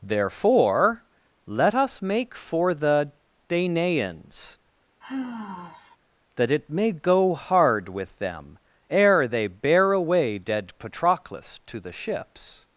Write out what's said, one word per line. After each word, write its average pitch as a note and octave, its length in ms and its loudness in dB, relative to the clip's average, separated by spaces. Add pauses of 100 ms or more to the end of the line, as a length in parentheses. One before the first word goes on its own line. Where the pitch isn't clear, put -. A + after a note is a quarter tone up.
Therefore A#2 1040 2 (400)
let D3 300 2
us C4+ 260 -2
make G#3+ 320 -4
for F3 400 -2
the D3 380 0 (380)
Danaans, E3+ 1080 -4 (1800)
that A#2+ 160 2
it D3 180 -2
may G3+ 220 0
go F3+ 420 2
hard C3+ 540 2
with F#2+ 300 -8
them E2 400 -8 (320)
ere F#3 380 4
they A2 200 -2
bear D#3+ 460 2
away D#3+ 460 0
dead G#2 400 -4
Patroclus - 880 -4
to A2 140 -12
the F2+ 120 -12
ships." - 840 -10